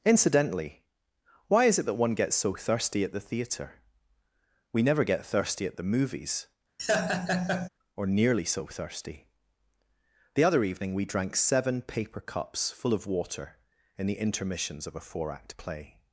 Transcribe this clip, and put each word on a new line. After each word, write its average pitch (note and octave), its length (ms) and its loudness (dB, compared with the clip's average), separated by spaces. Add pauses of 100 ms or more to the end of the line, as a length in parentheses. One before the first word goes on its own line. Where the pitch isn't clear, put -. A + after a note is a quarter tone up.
Incidentally, D3 800 4 (640)
why A3+ 180 6
is G#3+ 120 6
it D3 80 0
that G#2 80 0
one A#2 220 2
gets F#2+ 200 2
so G2 200 0
thirsty - 480 0
at - 80 -2
the G2+ 80 -6
theatre? - 640 -6 (920)
We A2+ 100 2
never D3 220 4
get G2 220 0
thirsty G2 400 -2
at - 100 -6
the F2 80 -8
movies, G2+ 640 -2 (1500)
or G2+ 80 -4
nearly G#2 400 4
so - 220 -4
thirsty. - 600 -12 (1040)
The C#3 80 4
other D#3+ 200 6
evening F#2+ 300 -2
we G2 120 0
drank F#2+ 300 -2
seven B2+ 460 2
paper - 400 -6
cups - 500 -6
full - 220 -2
of F#2+ 140 -2
water F2 500 -6 (400)
in G2 80 -4
the G2+ 140 -2
intermissions F#2+ 680 -4
of D2+ 80 -12
a D#2+ 60 -8
four D#2+ 300 -6
act - 260 -14
play. D2+ 440 -12 (120)